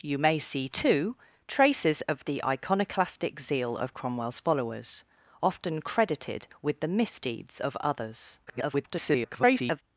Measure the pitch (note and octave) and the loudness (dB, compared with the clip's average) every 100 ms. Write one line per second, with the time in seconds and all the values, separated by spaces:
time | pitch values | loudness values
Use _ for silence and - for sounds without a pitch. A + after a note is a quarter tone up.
0 | D3 C#3+ D#3 D#3 - C#3 C3 - D4 D#3 | -2 2 2 2 0 -2 -2 0 4 4
1 | F#3 - - _ - - C#4 C4+ E3 D#3 | 2 -6 -18 _ -6 4 4 6 2 2
2 | - F3 - C#3 C3 C3+ - G3 G3+ - | -2 -4 -4 -2 -2 -2 0 0 2 0
3 | F3+ - D#3+ C#3+ - C#3 A#2+ A#2+ B2+ - | 0 0 -4 -4 -2 -2 0 -2 -4 -4
4 | B2+ B2 A#2 - - D3 A#2 A2+ A2+ - | -4 -2 -4 -2 0 0 0 -6 -8 -8
5 | - _ _ - F#3 - F3 D#3 - - | -12 _ _ 0 0 0 -6 -4 -2 2
6 | A3 D3+ - A2 - - D3 C#3+ D#3+ G3 | 2 0 -4 -8 -10 -4 -4 -2 0 0
7 | A3 - B2+ A2+ - - C3+ - D3 - | 0 -2 -6 -6 -10 -4 -4 0 -2 -2
8 | A2 A2+ - - - - C#3+ C#3+ - F3 | -6 -4 -6 -6 -10 -4 0 -2 -2 -4
9 | - C3+ A#2 - B3 C4 B2 - _ | 2 0 0 4 4 4 0 -2 _